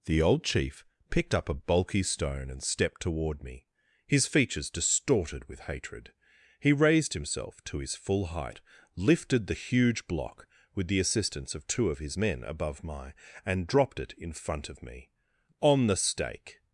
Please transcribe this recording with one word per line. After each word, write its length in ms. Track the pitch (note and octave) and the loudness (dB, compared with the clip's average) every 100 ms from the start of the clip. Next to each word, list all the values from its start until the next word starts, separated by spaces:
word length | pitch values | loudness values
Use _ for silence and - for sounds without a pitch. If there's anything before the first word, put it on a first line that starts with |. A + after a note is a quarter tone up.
"The 160 | - D#2+ | 2 4
old 220 | D#2+ D3 | 6 4
chief 400 | - F#2 C#2 - _ _ _ | 2 0 -2 -6 _ _ _
picked 240 | E3+ - | 0 2
up 120 | F2 - | -2 0
a 60 | |
bulky 500 | C#2 - F2 F2+ G#2 | -6 2 2 4 0
stone 460 | F2+ - D2 C2+ C2 | 0 -2 -4 -4 -8
and 140 | C2 | -8
stepped 380 | - - E2+ _ | -6 0 -2 _
toward 420 | F#2 D#2+ D#2 D2 | -4 -2 -2 -4
me, 240 | B1+ C2 _ _ _ _ _ | -10 -16 _ _ _ _ _
his 200 | C#3+ - | 0 2
features 440 | D#3+ B2 - C#2+ | 2 0 -2 -6
distorted 760 | F2 - - - A#2+ D#2+ D2 - | -4 0 0 2 0 0 -8 -12
with 240 | C#2+ - | -14 -10
hatred. 420 | C#2 - - - _ _ _ _ _ | -10 -10 -16 -18 _ _ _ _ _
He 140 | C#3+ | 2
raised 400 | C#3+ D3+ D#3+ C#3+ | 6 6 6 2
himself 500 | F2 C#2+ - - - | -6 -6 -6 -8 -12
to 140 | - D#2 | -8 -8
his 160 | C2+ | -6
full 320 | - - G2+ E2+ | -8 0 0 0
height, 340 | E2 B1+ - _ - _ | -6 -8 -12 _ -20 _
lifted 520 | - G#2 E3+ - B2 F#2 | -2 4 4 4 0 0
the 60 | |
huge 540 | E2 - B2 A#2+ A2+ - | -6 0 4 4 2 -4
block, 400 | E2 A#1+ - - _ _ | -4 -4 -12 -20 _ _
with 140 | - F2+ | -6 0
the 120 | G2 | 2
assistance 540 | F2 A2+ G2 - C2 | 2 0 0 -6 -10
of 140 | D#2+ - | -10 -4
two 220 | - G2+ | 0 0
of 100 | D2 | 0
his 180 | D2+ E2+ | -6 -2
men, 280 | G#2+ C2+ | -2 -2
above 400 | A1 D#2 D#2 C#2+ | -8 -6 -6 -6
my 300 | E2+ C#2 C2+ - - - | -10 -10 -12 -18 -20 -10
and 240 | G2 F#2 E2+ | -2 -2 2
dropped 300 | C#3 C3 - | 2 2 -2
it 140 | B1+ - | -10 -10
in 140 | E2 | -12
front 380 | D#2 - D#2 C#2 | -8 -6 -6 -6
of 120 | D2 | -14
me, 280 | A#1 B1 - _ _ _ _ _ | -14 -16 -20 _ _ _ _ _
on 280 | D3+ C#3 A#2 | 4 4 4
the 100 | F#2 | 2
stake! 640 | - - C2 - - - _ | 0 -2 -6 -8 -20 -20 _